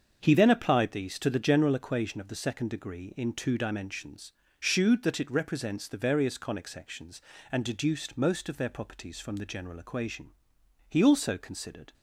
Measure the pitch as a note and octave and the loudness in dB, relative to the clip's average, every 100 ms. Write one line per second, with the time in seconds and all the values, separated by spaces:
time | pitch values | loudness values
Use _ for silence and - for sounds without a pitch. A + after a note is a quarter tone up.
0 | _ _ - D3+ A3+ A#3 - B2+ A2 G#2 | _ _ 4 8 8 6 4 4 4 -2
1 | F#2 - C#3+ B2 B2+ D3 D3+ C3 - B2 | -8 -2 0 2 4 4 4 2 -2 -2
2 | A2 G#2 G2 G#2+ C#3+ - A2+ G#2+ G#2 F2 | -2 -6 -10 -6 -6 -4 -6 -6 -8 -10
3 | F#2+ - A#2 A2+ - A#2+ A2+ G#2 G2 - | -10 -4 -4 -2 -2 0 -2 -4 -6 -10
4 | - - - _ _ _ - F#3 G3 A#3+ | -12 -16 -18 _ _ _ 0 4 6 4
5 | D#3+ - - C3 D#3+ D#3 A#2 G2+ - G#2+ | 2 -2 -2 -2 -2 -4 -4 -6 -8 -2
6 | B2 D3 C3 - - G#2 - - - - | 0 2 2 -2 -6 -6 -6 -14 -14 -14
7 | D#2+ F2+ - - - B2+ A#2+ G#2+ D3+ D3+ | -14 -18 -20 -20 -4 -4 -2 -2 -2 -2
8 | - - C#3+ F3+ - D3 B2 - A2 - | -6 0 0 0 -6 -6 -6 -6 -12 -12
9 | F2 - - G2+ G2+ G2 F2+ E2+ - B2+ | -14 -12 -8 -8 -6 -8 -8 -12 -8 -6
10 | A2+ - - _ _ _ _ _ _ D3+ | -4 -8 -14 _ _ _ _ _ _ 6
11 | B3 C#4+ - F#2 - F#2+ - - D2 _ | 6 6 2 -4 -6 -10 -10 -14 -20 _